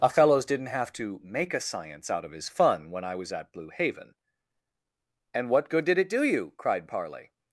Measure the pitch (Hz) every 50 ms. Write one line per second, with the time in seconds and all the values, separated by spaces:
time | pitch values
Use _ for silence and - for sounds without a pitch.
0 | 135 127 - 165 151 151 143 135 123 - 139 127 131 117 135 131 120 - - -
1 | 117 104 95 - 92 90 104 139 180 175 165 131 - - - 95 80 78 76 76
2 | - - 95 85 82 78 76 80 - - - - 180 147 104 80 76 80 87 92
3 | 92 90 92 92 92 87 95 80 80 _ _ 90 80 78 - - 175 143 - -
4 | - - _ _ _ _ _ _ _ _ _ _ _ _ _ _ _ _ _ _
5 | _ _ _ _ _ _ - 120 123 120 123 139 147 - 160 165 156 170 180 180
6 | 185 185 214 254 294 285 196 120 90 73 _ - - 127 101 92 82 - 117 98
7 | 85 78 71 64 - _ _ _ _ _